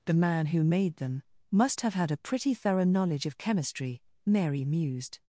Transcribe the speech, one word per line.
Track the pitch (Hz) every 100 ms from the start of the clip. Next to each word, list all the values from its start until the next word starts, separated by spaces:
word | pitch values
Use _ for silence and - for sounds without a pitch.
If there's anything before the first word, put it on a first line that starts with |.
"The | -
man | 165 175 165 151
who | 170
made | 160 180 190 -
them | 131 131 _ - _
must | 196 262 -
have | 226
had | 185 165
a | 147
pretty | - 254 277
thorough | 247 208 190
knowledge | 180 190 185 147
of | 151 -
chemistry," | 220 202 139 - 131 123 _ _
Mary | - 208 160 139
mused. | 135 160 151 127 127 - _ _